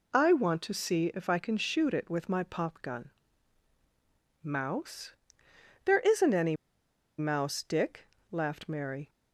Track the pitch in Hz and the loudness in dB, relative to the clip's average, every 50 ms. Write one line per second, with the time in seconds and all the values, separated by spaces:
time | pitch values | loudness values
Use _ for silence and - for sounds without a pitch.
0 | _ _ - 254 294 339 359 269 226 175 165 170 - - 196 - - - 180 165 | _ _ 2 4 6 6 6 6 4 2 0 0 -2 -6 -6 -6 -2 -2 0 0
1 | 165 170 - 190 - - 175 175 - - 220 208 - - - 320 320 277 - 147 | 0 0 -2 -4 -2 0 -2 0 0 -4 -4 -2 -2 -2 0 0 0 2 0 -2
2 | - - 170 170 - - 185 185 180 - - - 170 160 - - - 139 123 120 | -4 -2 -6 -6 -2 -2 -2 -4 -4 -4 -4 -6 -6 -6 -6 -10 -10 -10 -10 -10
3 | 131 - _ _ _ _ _ _ _ _ _ _ _ _ _ _ _ _ _ _ | -12 -16 _ _ _ _ _ _ _ _ _ _ _ _ _ _ _ _ _ _
4 | _ _ _ _ _ _ _ _ - 151 143 139 135 135 170 277 339 - - - | _ _ _ _ _ _ _ _ -10 -6 -4 -4 -4 -4 -6 -6 -8 -10 -14 -16
5 | - - - _ _ _ _ _ _ _ - - - - - _ _ - 392 - | -16 -18 -18 _ _ _ _ _ _ _ -20 -20 -20 -20 -20 _ _ 2 2 4
6 | - 403 440 - 381 302 202 175 165 165 156 - _ _ _ _ _ _ _ _ | 6 4 4 6 4 4 4 4 2 2 0 -2 _ _ _ _ _ _ _ _
7 | _ _ _ - 151 151 151 143 139 143 - - - _ 165 151 - - - - | _ _ _ -4 -2 0 0 0 0 -2 -4 -8 -6 _ 0 0 0 0 -4 -18
8 | - _ _ _ _ _ - 165 156 147 147 - - - 156 151 143 135 135 139 | -20 _ _ _ _ _ -4 -4 -2 -4 -4 -8 -10 -8 -6 -6 -6 -6 -6 -8
9 | 147 _ _ _ _ _ | -10 _ _ _ _ _